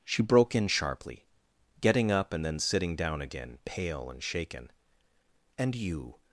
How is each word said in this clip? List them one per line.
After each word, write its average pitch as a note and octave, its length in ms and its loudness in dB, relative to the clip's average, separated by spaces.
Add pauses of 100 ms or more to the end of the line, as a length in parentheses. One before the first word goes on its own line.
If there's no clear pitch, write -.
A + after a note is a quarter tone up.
she - 200 0
broke A#2+ 320 6
in G#2 120 2
sharply, - 580 -4 (540)
getting A2 320 4
up G2 220 0
and D#2+ 120 -4
then D#2 140 -4
sitting F2 360 0
down D#2 260 -4
again, B1 440 -12
pale D#2 440 -6
and B1+ 140 -14
shaken. C2+ 480 -6 (880)
"And B2+ 180 -2
you E2 440 -6 (140)